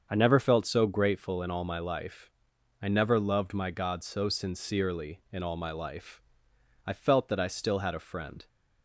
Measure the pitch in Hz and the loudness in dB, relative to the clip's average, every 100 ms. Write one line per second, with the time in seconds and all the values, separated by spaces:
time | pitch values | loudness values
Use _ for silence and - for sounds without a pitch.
0 | _ 104 120 131 - 117 - 120 110 101 | _ 2 6 6 6 4 4 2 2 2
1 | 101 95 - 90 90 87 90 85 87 80 | 2 0 -4 -4 -2 -4 -4 -4 -4 -6
2 | 82 - - _ _ _ _ _ 101 101 | -8 -14 -20 _ _ _ _ _ 0 2
3 | 110 117 101 101 92 101 92 87 90 90 | 4 2 4 0 0 -4 -4 -4 -4 -4
4 | - 104 101 - 98 87 - 101 95 85 | -6 -4 -2 -2 -4 -6 -4 0 0 -2
5 | 76 - _ 95 87 82 82 80 82 78 | -8 -12 _ -6 -6 -4 -6 -6 -8 -10
6 | - - _ _ _ _ _ _ - 98 | -16 -20 _ _ _ _ _ _ -8 -2
7 | - 135 - 95 92 - 113 101 95 82 | 4 4 4 -2 -2 -2 0 0 -2 -6
8 | - 87 73 - - _ _ _ | -8 -10 -10 -14 -20 _ _ _